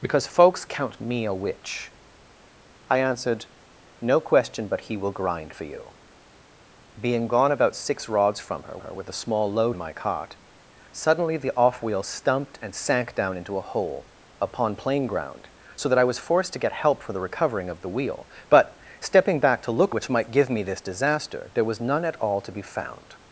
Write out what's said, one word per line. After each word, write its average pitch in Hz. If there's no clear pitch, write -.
"'Because 135
folks 180
count 127
me 117
a 104
witch.' -
"I 131
answered: 123
"'No 127
question 123
but 95
he 110
will 98
grind 85
for -
you.' 67
"Being 117
gone 123
about 127
six -
rods 104
from 78
her 69
her, 85
with 95
a -
small 107
load 113
my 80
cart, 87
suddenly 160
the 135
off 123
wheel 104
stumped -
and 101
sank 123
down 95
into 92
a 95
hole, 78
upon 107
plain 135
ground, 80
so -
that 127
I 127
was 127
forced 180
to 131
get 117
help -
for -
the 95
recovering 95
of 85
the 92
wheel; 113
but, -
stepping 202
back 131
to -
look 147
which -
might 117
give 127
me 113
this 92
disaster, 139
there 113
was 110
none 139
at 160
all 101
to -
be 98
found. -